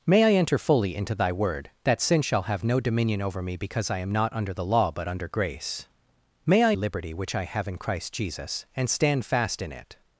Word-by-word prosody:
May 200 +6 +7
I 220 -1 +7
enter 185 -4 +4
fully 115 - +2
into 100 +2 -3
Thy 95 -4 +1
word, 95 0 -2
that - - +3
sin 165 -3 +4
shall 105 -6 +1
have 100 +2 -3
no 120 +3 +2
dominion 115 -4 0
over 95 -1 -4
me 90 0 -5
because 100 +1 -4
I - - -2
am 95 +2 -5
not 110 +2 +1
under 105 -4 -3
the 90 -1 -5
law 115 +4 +3
but - - -7
under 90 0 -5
grace. - - -4 0.6
May 200 +8 +6
I 225 -2 +6
liberty 100 - -3
which 95 +2 -5
I 95 - -1
have 105 +3 -4
in 90 -3 -6
Christ - - -5
Jesus, - - -5
and 130 -1 -1
stand 145 -6 +2
fast - - 0
in - - -9
it. - - -15
105 Hz, 230 wpm, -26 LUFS, 95-130 Hz, 0.6 s, May